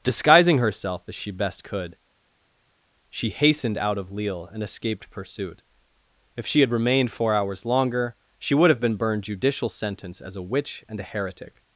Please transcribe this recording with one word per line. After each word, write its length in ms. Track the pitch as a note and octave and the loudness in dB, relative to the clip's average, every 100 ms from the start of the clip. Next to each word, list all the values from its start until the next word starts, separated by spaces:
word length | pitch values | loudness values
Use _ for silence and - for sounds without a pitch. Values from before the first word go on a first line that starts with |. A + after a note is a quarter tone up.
Disguising 540 | - - D3 E3 F3 C#3+ | -2 0 6 8 8 4
herself 460 | A#2 - F#2+ F2+ - | 2 -2 -6 -6 -10
as 60 | |
she 160 | - - | -10 -10
best 340 | F#2+ G2 - | -4 -4 -4
could, 320 | - G2+ F2 - _ _ _ _ _ _ _ _ _ _ _ | -6 -6 -6 -12 _ _ _ _ _ _ _ _ _ _ _
she 200 | - A2+ | -6 -6
hastened 480 | - D3+ D3+ A#2 G2+ | 2 2 4 -2 -2
out 200 | G#2 G2+ | -2 -2
of 140 | F#2 | -6
Lille 380 | G2 G#2 F2+ F2 | -4 -4 -4 -8
and 100 | G#2+ | -8
escaped 480 | G#2 - A#2 G#2+ - | -8 -4 -4 -4 -8
pursuit. 520 | - F#2 - F#2 - _ _ _ _ _ _ _ - | -14 -12 -8 -8 -10 _ _ _ _ _ _ _ -10
If 100 | - | 0
she 140 | D3+ | 4
had 100 | C3 | 4
remained 420 | A#2 A#2 C3 B2 | 4 2 2 0
four 220 | - A2+ | 0 2
hours 300 | G#2+ G2+ F#2+ | 2 0 -4
longer, 520 | A2+ B2+ C3 B2 A#2+ - _ _ | 0 2 2 0 -4 -6 _ _
she 160 | - | 0
would 160 | C#3 E3+ | 6 6
have 100 | B2 | 6
been 160 | A#2 G#2 | 2 2
burned 280 | A2 G#2+ | 0 0
judicial 460 | G2 G2 C3 - A#2+ | -4 -2 -2 0 -6
sentence 500 | - G#2+ G2 F#2 F2 | -4 -6 -6 -10 -12
as 160 | - F#2+ | -12 -10
a 60 | |
witch 420 | F#2 C3 C#3+ - - | -2 -2 -4 -14 -10
and 100 | G#2 | -10
a 40 | |
heretic. 580 | F#2+ A2 F#2+ - - _ _ | -6 -6 -6 -8 -18 _ _